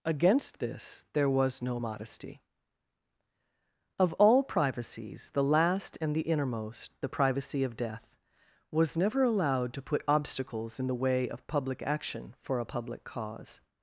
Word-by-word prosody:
Against 175 - +3
this - - -6
there 145 -2 +3
was 130 -1 +3
no 125 -1 -2
modesty. 110 -2 -6 1.6
Of 185 -3 +4
all 220 +9 +7
privacies, 120 - -3
the 140 - +1
last 165 +7 +3
and 155 -2 0
the 160 - +1
innermost 125 -9 -2
the 135 - -3
privacy 135 +1 +1
of 120 -4 -5
death 115 -2 -5 0.6
was 160 +1 +2
never 215 +9 +3
allowed 140 - +2
to 140 - -7
put 150 +2 -2
obstacles 130 -6 0
in 130 0 -2
the 130 - 0
way 130 0 +1
of 120 - -11
public 135 -4 -2
action 150 -3 -3
for 130 -2 -2
a 120 - -4
public 120 0 -7
cause. 110 -2 -8
135 Hz, 150 wpm, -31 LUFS, 120-155 Hz, 1.6 s, all